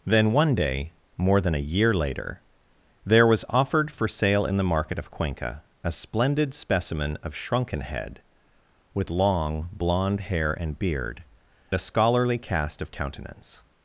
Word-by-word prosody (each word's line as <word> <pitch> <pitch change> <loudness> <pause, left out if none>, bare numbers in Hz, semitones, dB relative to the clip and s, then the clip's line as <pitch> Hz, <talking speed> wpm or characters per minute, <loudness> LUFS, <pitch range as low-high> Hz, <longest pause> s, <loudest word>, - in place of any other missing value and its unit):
Then 110 +1 +5
one 145 +2 +4
day, 70 - -2 0.2
more 95 +3 +4
than 90 -4 0
a 70 -1 -3
year 105 +8 +3
later, 75 -8 -4 0.6
there 115 +3 +8
was 115 -1 +4
offered 140 +5 +2
for 115 -6 -2
sale 100 -1 +2
in 100 - -1
the 95 - +2
market 80 -3 -1
of - - -8
Cuenca 70 - -5 0.2
a - - -2
splendid 140 +5 +1
specimen 85 - 0
of 80 -2 -8
shrunken 120 - -2
head, 65 - -8 0.7
with 95 -2 -3
long, 85 -3 0
blond 95 +1 0
hair 80 -5 -1
and 80 -3 -6
beard 75 -7 -4 0.5
a 95 - +2
scholarly 120 +4 +3
cast 80 -8 -3
of - - -9
countenance. - - -9
95 Hz, 150 wpm, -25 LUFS, 80-115 Hz, 0.7 s, there